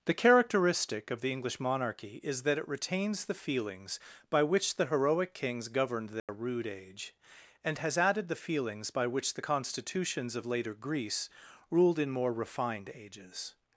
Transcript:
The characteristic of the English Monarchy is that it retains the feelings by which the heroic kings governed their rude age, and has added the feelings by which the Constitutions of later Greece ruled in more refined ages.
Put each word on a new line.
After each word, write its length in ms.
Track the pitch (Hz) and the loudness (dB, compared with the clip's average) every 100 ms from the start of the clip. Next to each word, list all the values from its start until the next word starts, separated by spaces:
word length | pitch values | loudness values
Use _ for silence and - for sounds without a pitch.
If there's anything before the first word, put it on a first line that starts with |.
The 80 | - | 0
characteristic 960 | 165 233 247 240 202 175 170 - 107 - | 4 8 8 8 4 4 2 -2 -4 -4
of 100 | 120 | -2
the 100 | 131 | -2
English 280 | 131 123 - | -2 -4 -2
Monarchy 600 | 127 135 123 104 104 110 | 0 0 0 -4 -12 -8
is 180 | - 127 | -6 0
that 160 | 135 147 | 0 0
it 100 | - | -2
retains 580 | 139 - 185 208 202 | -6 -2 -2 -2 -4
the 100 | - | -4
feelings 640 | 190 - 131 104 95 98 - - - _ | -6 0 0 -2 -8 -10 -10 -12 -20 _
by 100 | 151 | 4
which 360 | 151 196 - - | 6 4 2 0
the 100 | 147 | 2
heroic 480 | 151 139 160 180 | 4 4 4 0
kings 320 | - 131 120 113 | -2 -4 -4 -2
governed 420 | 131 131 117 110 | 0 2 0 -4
their 240 | 110 - | -6 -8
rude 320 | 104 120 120 | -6 -4 -2
age, 500 | 110 98 95 98 - _ - - - _ | -4 -8 -14 -14 -16 _ -20 -20 -20 _
and 140 | 160 151 | -4 -2
has 220 | 160 156 | 0 4
added 280 | 185 202 175 | 4 2 -2
the 80 | |
feelings 540 | 165 - 156 117 107 110 | -6 0 0 0 -4 -4
by 200 | 135 123 | 0 0
which 260 | 131 - | 0 -2
the 80 | - | -4
Constitutions 960 | - 143 127 - - 185 175 - 123 117 | -2 -2 -2 -8 -4 -4 -2 -2 -4 -4
of 100 | 117 | -2
later 300 | 120 113 107 | -2 -2 -6
Greece 540 | 131 151 104 - - - - - _ | -4 -4 -2 -4 -6 -12 -20 -20 _
ruled 260 | 165 175 156 | 4 6 4
in 140 | 139 | 0
more 200 | 131 123 | 0 0
refined 600 | 117 110 - 123 107 95 | 0 -4 -2 -2 -4 -8
ages. 600 | 131 104 104 92 - - _ _ | -14 -16 -18 -14 -12 -12 _ _